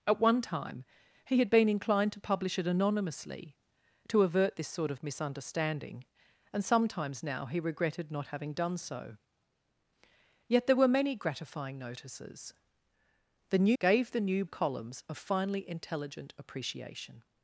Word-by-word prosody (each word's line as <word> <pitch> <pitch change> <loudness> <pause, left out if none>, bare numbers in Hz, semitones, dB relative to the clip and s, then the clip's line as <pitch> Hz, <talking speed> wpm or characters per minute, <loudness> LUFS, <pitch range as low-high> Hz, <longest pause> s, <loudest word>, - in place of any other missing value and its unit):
At 210 0 +4
one 230 +2 +6
time, - - -6 0.4
he 255 -1 +3
had 250 - +4
been 225 -1 +7
inclined 205 0 +2
to - - -14
publish 190 -2 -1
it 185 -2 -1
anonymously, 180 -5 -1 0.5
to 215 -3 +6
avert 190 +1 +3
this 160 - -5
sort 160 -4 -3
of 140 0 -9
misunderstanding, 145 -1 -4 0.5
and 205 -1 -2
sometimes 185 - +1
now 140 -3 -4
he 150 +7 -3
regretted 165 -1 -3
not 145 -2 -5
having 145 +1 -7
done 170 +3 -2
so. 175 - -9 1.3
Yet 245 0 +3
there 265 - +7
were 265 0 +7
many 270 +2 +3
gratifying 145 - -6
notices. 125 +1 -12 1.0
The 190 - +3
New 215 +6 +5
Gave 215 +7 +4
the 235 - -1
new 195 0 0
columns 125 -6 -4
of 155 - -8
finely 195 0 -2
intelligent 150 -4 -8
appreciation. 135 -4 -9
175 Hz, 145 wpm, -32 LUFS, 145-210 Hz, 1.3 s, been